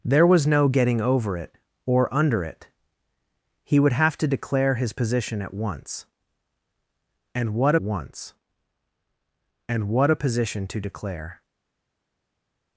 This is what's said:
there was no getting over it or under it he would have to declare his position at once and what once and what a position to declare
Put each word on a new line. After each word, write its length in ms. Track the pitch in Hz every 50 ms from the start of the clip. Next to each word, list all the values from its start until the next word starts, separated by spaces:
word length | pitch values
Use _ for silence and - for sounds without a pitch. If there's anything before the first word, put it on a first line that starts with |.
| _
there 220 | - 135 147 170
was 220 | 175 185 170 139
no 200 | 151 151 147 147
getting 320 | 135 127 135 123 123 120 113
over 360 | 107 123 131 131 110 104 92
it 180 | 87 80 - _ _ _ _ _ _ _
or 280 | - 127 127 127 - 117
under 300 | 139 160 151 120 98 82
it 240 | 80 - _ - _ _ _ _ _ _ _ _ _ _ _ _ _ _ _ _ _ _ _ _
he 160 | _ 147 143
would 140 | 143 143 123
have 240 | 127 160 160 -
to 100 | - 160
declare 480 | 139 135 - - - 143 135 135 135 131
his 180 | 117 127 110
position 500 | - - 123 107 120 123 - - 113 104
at 120 | 98 - -
once 520 | 98 110 104 82 65 - - - - - _ _ _ _ _ _ _ _ _ _ _ _ _ _ _ _ _ _ _ _ _ _ _ _ _ _
and 200 | 123 120 110 104
what 220 | 113 127 143 156 165
once 540 | 95 104 104 90 69 60 - - - - _ _ _ _ _ _ _ _ _ _ _ _ _ _ _ _ _ _ _ _ _ _ _ _ _ _ _
and 200 | - 120 113 107 101
what 220 | 110 123 139 147
a 40 | 156
position 520 | - - 135 113 120 117 - - 107 98 -
to 120 | - 110
declare 600 | 98 98 - - - 101 92 78 78 90 - _ _ _ _ _ _ _ _ _ _ _ _ _ _ _ _ _ _ _ _ _ _ _ _ _ _ _ _